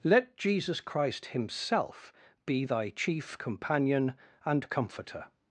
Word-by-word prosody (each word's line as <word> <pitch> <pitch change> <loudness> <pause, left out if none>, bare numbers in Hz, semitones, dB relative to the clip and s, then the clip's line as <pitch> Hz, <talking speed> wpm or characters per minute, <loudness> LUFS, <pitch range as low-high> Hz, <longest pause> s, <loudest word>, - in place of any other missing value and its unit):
Let 250 +8 +6
Jesus 190 -6 +1
Christ 145 -4 -1
Himself 120 -5 -1 0.3
be 135 -1 +1
thy 115 -6 0
chief 160 -6 -2
companion 135 +3 +1 0.3
and 145 -4 +1
comforter. 130 -8 -4
140 Hz, 110 wpm, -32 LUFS, 130-165 Hz, 0.3 s, Let